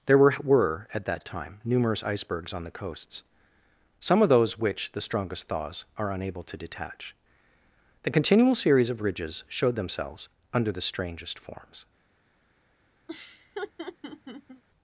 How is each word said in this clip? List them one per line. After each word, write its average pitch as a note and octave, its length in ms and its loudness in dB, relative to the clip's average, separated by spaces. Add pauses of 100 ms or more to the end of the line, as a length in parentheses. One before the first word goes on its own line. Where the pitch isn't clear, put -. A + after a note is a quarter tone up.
There C#3 100 6
were C#3 240 8
were, G#2+ 520 2
at G#2 120 -6
that E2+ 200 -6
time, F2 380 -10
numerous A#2 400 2
icebergs G2 500 -6
on F2 100 -8
the E2 80 -10
coasts, - 520 -12 (760)
some G3+ 240 4
of F#3 60 4
those A#2 280 4
which - 360 -4
the G#2+ 80 -6
strongest - 460 -4
thaws D#2 380 -6 (100)
are G#2 160 -4
unable F#2 320 -6
to - 140 -12
detach; - 580 -12 (840)
the - 80 -2
continual A3 460 6
series C3 340 6
of A#2 120 -6
ridges F2+ 460 -4
showed B2 280 0
themselves E2 540 -6 (240)
under A2+ 180 0
the F2+ 100 -6
strangest E2+ 560 -6
forms. - 480 -18 (3000)